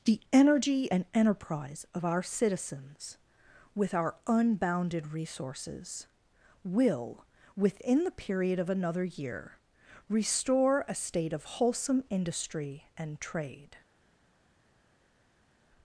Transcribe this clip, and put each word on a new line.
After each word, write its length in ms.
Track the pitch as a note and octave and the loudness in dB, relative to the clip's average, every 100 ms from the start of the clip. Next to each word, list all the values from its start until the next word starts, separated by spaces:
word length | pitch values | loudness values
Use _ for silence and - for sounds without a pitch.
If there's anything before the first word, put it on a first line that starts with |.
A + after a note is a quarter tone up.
The 140 | - G#3+ _ | 2 0 _
energy 560 | C4 C#4+ D4 C#4 C4+ C4 | 8 8 6 2 0 2
and 160 | F3+ - | 0 2
enterprise 720 | A#3 A3 G3 - D3+ C#3+ D3+ - | 4 4 2 -2 -6 -6 -12 -10
of 120 | F3+ | -4
our 180 | E3+ F3 | -2 -2
citizens, 920 | F3+ - A3 F#3 - C#3+ C3+ D3 - - _ _ _ - - | -2 0 0 0 -6 -12 -14 -16 -18 -18 _ _ _ -20 -10
with 180 | G3+ F#3+ | -2 0
our 220 | F3 E3 - - | 0 -2 -4 0
unbounded 840 | A3+ A#3 G3 F3+ F3 F3+ E3 D3+ | 2 4 2 0 0 -2 -4 -6
resources, 960 | D#3+ D#3+ - C3 C#3+ - C#3+ F3+ - - _ _ _ _ _ | -8 -8 -8 -10 -10 -12 -12 -12 -14 -16 _ _ _ _ _
will 640 | F#3 G3 C4 C3+ A#2 - - _ - - | -2 4 4 2 -6 -12 -20 _ -14 0
within 460 | G3 - - C4+ | 0 0 2 2
the 80 | F4 | 2
period 480 | - - F#3 F#3 F#3 | -4 -4 0 0 0
of 100 | F3 | 0
another 360 | F#3+ F3 F3 | 0 -2 -2
year 520 | F3+ D#3 C3+ F#2+ - - _ _ - - _ | -4 -6 -8 -8 -12 -20 _ _ -20 -20 _
restore 800 | A3 G#3 - - C4 C4 C#4 - | -2 0 -2 0 4 4 2 -2
a 60 | |
state 400 | - - F3+ D#3+ | -8 -4 -4 -2
of 120 | D#3 | -6
wholesome 580 | - - A#3+ A#3+ - C4 - | -8 0 0 0 0 0 0
industry 760 | F#3+ E3+ - - D#3+ C#3+ C#3+ _ - | -2 -2 -4 -6 -8 -8 -10 _ -10
and 220 | D#3 D3+ | -10 -8
trade. 560 | - E3+ C#3+ C3+ C#3+ - _ _ _ _ _ _ _ _ _ _ _ _ _ _ _ _ _ _ _ _ | -6 -6 -6 -12 -20 -20 _ _ _ _ _ _ _ _ _ _ _ _ _ _ _ _ _ _ _ _